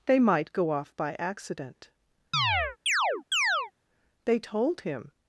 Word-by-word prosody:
They 265 -1 +6
might 195 -11 +4
go 175 -5 0
off 145 -1 -5
by 150 -2 -4
accident.' 175 -6 -8 2.3
"They 230 0 +2
told 235 +11 -2
him - - -8
185 Hz, 100 wpm, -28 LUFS, 150-230 Hz, 2.3 s, They